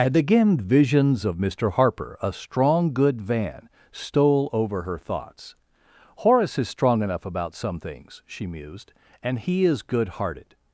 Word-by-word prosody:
And 130 +5 +2
again 205 +4 +5
visions 140 +1 +3
of 90 -5 -3
Mister 100 +3 -1
Harper, 125 +4 0
a - - -2
"strong, 155 +6 +1
good 135 -2 +1
van," 105 -1 -4 0.2
stole 145 -1 +2
over 110 -4 -2
her 90 0 -7
thoughts." - - -10 0.6
Horace 225 -6 +3
is 130 -5 -1
strong 120 -1 +1
enough 90 -4 -4
about 85 -3 -6
some 85 0 -6
things," - - -14
she - - -10
mused,' 75 -3 -14 0.3
and 125 -1 -3
he 180 +7 0
is 150 - +1
good 115 -4 -2
hearted. 85 - -8
125 Hz, 155 wpm, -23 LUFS, 95-145 Hz, 0.6 s, again